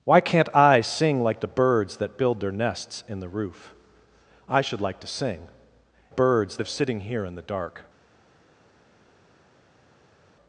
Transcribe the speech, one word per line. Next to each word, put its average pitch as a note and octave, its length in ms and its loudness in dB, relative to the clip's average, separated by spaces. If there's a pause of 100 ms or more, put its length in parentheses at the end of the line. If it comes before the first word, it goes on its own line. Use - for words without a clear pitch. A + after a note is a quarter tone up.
"Why D3+ 160 8
can't E3+ 360 2
I C#3+ 260 8
sing C#3+ 400 0
like A2+ 200 -2
the G#2+ 60 -6
birds A#2 500 0
that - 200 -8
build B2 220 0
their G2 120 -4
nests G#2 560 -6
in G2+ 120 -10
the F#2 100 -10
roof? F#2+ 440 -10 (760)
I C3 120 2
should A#2 200 -6
like F#2+ 200 -4
to G2 60 -14
sing, F2+ 400 -8 (600)
birds B2 520 0
of A2 80 -6
sitting B2 320 -4
here G#2+ 240 -6
in F2 100 -10
the F2 80 -14
dark." F2+ 420 -8 (2750)